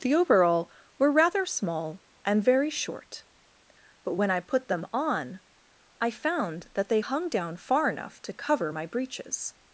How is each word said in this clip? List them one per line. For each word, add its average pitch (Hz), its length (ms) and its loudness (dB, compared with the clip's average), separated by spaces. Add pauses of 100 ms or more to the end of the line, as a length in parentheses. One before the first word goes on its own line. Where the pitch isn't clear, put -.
The 254 120 2
overall 180 560 4 (300)
were 285 120 4
rather 339 340 2
small 165 580 -6 (220)
and 208 180 2
very 262 260 4
short, - 540 -10 (800)
but 180 120 -2
when 196 180 0
I 185 80 0
put 254 280 -2
them 165 260 -2
on 190 480 -4 (600)
I 240 100 0
found 226 640 -4
that 202 140 -2
they 220 120 4
hung 285 300 -2
down 175 280 -4
far 277 320 0
enough - 340 -8
to 196 100 -10
cover 175 380 -2
my 156 160 -6
breeches. - 720 -8 (180)